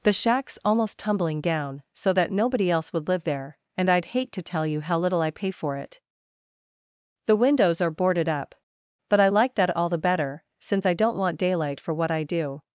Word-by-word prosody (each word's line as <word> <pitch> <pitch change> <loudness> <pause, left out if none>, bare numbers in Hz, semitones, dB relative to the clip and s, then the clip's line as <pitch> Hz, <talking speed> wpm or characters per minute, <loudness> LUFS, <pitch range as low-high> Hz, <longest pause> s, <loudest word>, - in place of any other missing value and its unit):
The 210 - +5
shack's 235 +6 +2
almost 215 0 +2
tumbling 175 -8 -1
down, 145 -4 -3
so 190 - +1
that 180 +1 +2
nobody 205 -2 +1
else 160 -1 0
would 165 -3 -4
live 185 -2 0
there, 140 -2 -5 0.2
and 185 0 +1
I'd 180 +4 +2
hate 255 0 -1
to 185 - -4
tell 160 -2 -2
you 150 -1 -2
how 165 +2 -1
little 180 0 +1
I 160 - +1
pay 190 +5 -4
for 145 -6 -5
it. - - -12 1.3
The 215 - +6
windows 215 -8 +3
are 170 -2 +2
boarded 175 0 +1
up, 150 -4 -3 0.5
but 205 -1 +5
I 195 - +7
like 225 +6 +3
that 180 -4 +2
all 170 0 0
the 170 - -1
better, 155 -4 -1 0.2
since 195 -1 -1
I 185 - +4
don't 220 +6 +1
want 180 -5 -1
daylight 165 -6 -1
for 165 - -4
what 165 0 -1
I 160 -1 -1
do. 150 -3 -4
175 Hz, 210 wpm, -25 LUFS, 160-200 Hz, 1.3 s, I